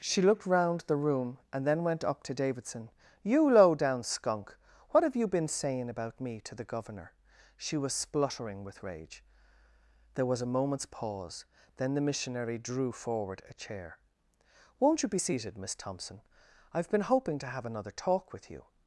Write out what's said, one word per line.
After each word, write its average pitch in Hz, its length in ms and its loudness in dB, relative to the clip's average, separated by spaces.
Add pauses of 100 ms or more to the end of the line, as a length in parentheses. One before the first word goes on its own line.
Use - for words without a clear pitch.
She - 200 2
looked 208 240 4
round 175 360 4
the 151 120 2
room 135 420 0 (160)
and 135 140 -2
then 156 160 4
went 165 200 0
up - 200 -2
to 139 100 -6
Davidson. 123 560 -4 (320)
"You 294 260 4
low 202 280 10
down 135 260 2
skunk, - 560 -4 (320)
what 330 140 6
have 302 120 0
you 233 120 2
been 170 200 2
saying 127 440 -2
about 113 280 -6
me 120 220 -8
to - 140 -16
the 113 80 -10
governor?" 104 500 -10 (420)
She - 220 -6
was 135 160 -2
spluttering 120 720 -4
with 98 180 -14
rage. 85 420 -10 (920)
There 131 100 0
was 123 160 0
a 123 140 -2
moment's 139 320 0
pause. 98 580 -10 (300)
Then 131 180 -2
the 143 140 2
missionary 123 500 -4
drew 123 340 -2
forward 107 560 -4
a - 60 -20
chair. 90 460 -12 (800)
"Won't 302 240 4
you 254 60 -2
be 190 100 -2
seated, 113 420 -4
Miss 95 160 -10
Thompson? 95 460 -12 (520)
I've 170 180 -4
been 208 200 0
hoping 202 300 2
to 135 80 -8
have 123 180 -8
another 107 240 -6
talk 185 420 -2
with - 200 -16
you." 71 140 -14 (220)